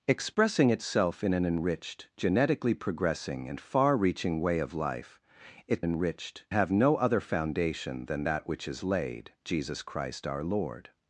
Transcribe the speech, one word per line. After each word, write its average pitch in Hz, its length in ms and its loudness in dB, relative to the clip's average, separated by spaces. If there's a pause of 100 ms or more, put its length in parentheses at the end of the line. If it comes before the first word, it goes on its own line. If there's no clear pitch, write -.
Expressing 151 640 4
itself 101 520 0
in 101 80 2
an 90 140 2
enriched, 85 720 -2
genetically 123 560 2
progressing, 78 760 -4
and 69 140 -8
far 139 340 2
reaching 92 460 0
way 87 160 2
of 73 160 -2
life, 71 460 -6 (480)
it - 160 0
enriched 85 680 -4
have 98 220 2
no 123 240 6
other 113 260 2
foundation 78 840 -2
than 73 220 -4
that 78 240 -2
which 78 180 -6
is 69 160 -8
laid, 69 480 -4 (140)
Jesus 73 360 -4
Christ 69 460 -8
our 71 160 -4
Lord. 82 480 -4 (180)